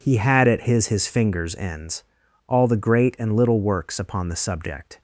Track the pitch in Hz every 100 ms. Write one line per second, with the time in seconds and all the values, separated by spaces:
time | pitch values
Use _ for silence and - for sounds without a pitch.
0 | - 123 120 135 123 110 - 117 - 104
1 | - 120 107 87 82 - 95 78 80 -
2 | _ _ _ _ _ 123 123 113 113 117
3 | 127 - 113 107 120 113 101 92 - -
4 | 98 98 87 82 - 85 80 69 - -